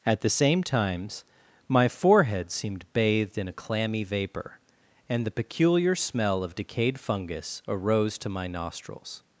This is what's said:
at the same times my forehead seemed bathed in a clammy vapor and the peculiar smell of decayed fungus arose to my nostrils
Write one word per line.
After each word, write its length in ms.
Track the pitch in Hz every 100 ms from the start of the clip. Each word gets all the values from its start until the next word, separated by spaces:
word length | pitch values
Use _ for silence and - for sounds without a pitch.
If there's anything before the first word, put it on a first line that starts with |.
at 160 | - 110
the 80 | 113
same 340 | - 143 170
times 600 | 180 127 101 87 104 - _ _ _ _ -
my 200 | 127 123
forehead 640 | - 180 208 135 98 87
seemed 340 | - 107 92 -
bathed 440 | 117 110 107 104 -
in 100 | 92
a 60 |
clammy 500 | - - 110 110 110
vapor 560 | 98 101 98 - - - _ _ _ _ -
and 180 | 120
the 60 | 110
peculiar 640 | - 113 - 165 175 175
smell 480 | 185 - 123 104 95
of 120 | 90
decayed 440 | 85 101 - 117 131
fungus 640 | - 101 87 80 - - -
arose 500 | 101 98 110 107 -
to 100 | 110
my 180 | 95 90
nostrils 760 | 87 85 - - - - - _ _